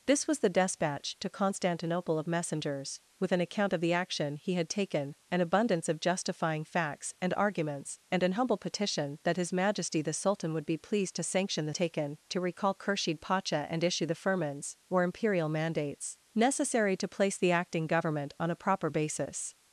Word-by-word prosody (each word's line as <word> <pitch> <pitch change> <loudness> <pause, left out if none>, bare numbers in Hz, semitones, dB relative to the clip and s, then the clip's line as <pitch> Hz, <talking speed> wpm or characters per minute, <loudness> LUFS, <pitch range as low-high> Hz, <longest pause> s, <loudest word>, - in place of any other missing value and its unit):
This 280 +4 +5
was 310 -3 +2
the 220 - +4
despatch 180 -6 +1
to 195 - -4
Constantinople 175 -4 0
of 155 - -3
messengers, 155 -5 -3 0.2
with 190 -1 -1
an 185 -2 +4
account 200 +4 0
of 180 -2 +1
the 170 0 +3
action 175 -4 0
he 170 +5 -3
had 170 -2 0
taken, 160 -7 -2
an 180 0 +2
abundance 180 -1 +3
of 165 -2 0
justifying 170 -3 0
facts 160 -3 -2
and 180 0 +1
arguments, 165 -9 -1
and 185 0 +2
an 180 0 +4
humble 235 +1 +2
petition 165 -6 -2
that 175 -1 +3
his 180 -2 -1
Majesty 185 -3 +1
the 160 +1 -3
Sultan 195 0 0
would 160 -2 -3
be 165 0 -1
pleased 195 +3 -2
to 175 - -2
sanction 185 -2 +1
the 155 - -3
taken, 155 -2 -2
to 185 - -2
recall 195 +2 0
Khurshid 190 -5 -1
Pacha 185 -6 0
and 165 0 -2
issue 175 0 +2
the 165 - 0
firmans, 160 -6 -2
or 185 0 +4
imperial 180 -2 +1
mandates, 155 -2 -2 0.2
necessary 240 -4 +4
to 200 - -2
place 195 +1 +1
the 180 -2 +4
acting 170 -1 +1
government 155 -3 0
on 165 +1 -1
a 170 - -1
proper 190 -5 +1
basis. 155 -1 -2
175 Hz, 185 wpm, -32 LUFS, 160-190 Hz, 0.2 s, This